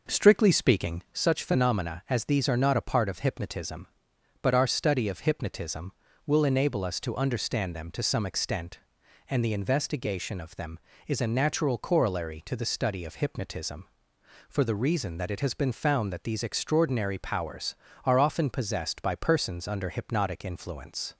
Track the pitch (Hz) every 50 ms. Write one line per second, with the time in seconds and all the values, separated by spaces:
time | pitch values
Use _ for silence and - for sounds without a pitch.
0 | _ - - - - 202 214 - 226 202 160 - - - 110 92 - 85 82 85
1 | - _ _ - - 175 160 - - - 180 170 127 127 113 98 85 82 82 87
2 | _ - 131 117 - - 147 143 123 - 123 123 135 139 135 113 - - - 127
3 | 110 95 90 - - 131 - - 107 - - 92 80 - 82 82 87 _ _ _
4 | _ _ _ _ _ _ _ _ - 131 123 127 131 131 - - - 156 147 131
5 | 110 101 92 - - 151 156 - - 95 - - 90 78 - 80 82 95 _ _
6 | _ _ _ _ _ - 143 156 151 139 131 131 139 143 113 104 92 90 - -
7 | - 123 - - 135 139 123 104 - - - 113 98 90 82 80 80 82 - -
8 | - - - 117 104 92 - - - - 117 87 85 85 - - _ _ _ _
9 | _ _ - _ _ - 139 123 117 113 107 101 98 95 131 147 147 - - 127
10 | - 107 98 90 - - 107 90 82 82 - - 85 80 82 - _ _ - -
11 | - - 147 110 127 110 117 127 139 151 - - 160 139 123 - - - 175 160
12 | 127 104 92 90 85 80 78 78 - - 131 110 113 - - - 135 110 95 92
13 | 85 80 - - 147 - _ - - - - 90 78 - 78 80 92 _ _ _
14 | _ _ _ _ _ _ - - - _ - - 131 110 107 101 120 147 175 151
15 | - 90 82 85 90 92 104 - 143 131 - - 143 131 120 - - 151 147 127
16 | 107 98 87 85 _ 117 110 107 - 107 - - - - 156 160 165 135 131 117
17 | 104 98 98 92 - - 104 92 82 78 - - - - - _ _ - - -
18 | - 131 127 127 143 156 - - 156 131 - 135 113 98 113 90 78 - - -
19 | - 98 90 - - - 165 151 - - 90 87 - - 104 101 92 90 - -
20 | - - 120 107 101 92 90 - - 95 90 - - 95 80 69 65 - - -
21 | - - -